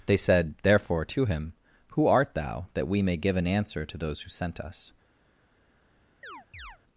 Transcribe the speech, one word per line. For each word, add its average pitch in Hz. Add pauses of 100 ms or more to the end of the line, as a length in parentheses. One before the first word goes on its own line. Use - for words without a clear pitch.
They 101
said 87
therefore 92
to 135
him, 80 (360)
Who 151
art 117
thou? 71
that 73
we 98
may 90
give 92
an 87
answer 92
to -
those 76
who -
sent 87
us. - (2000)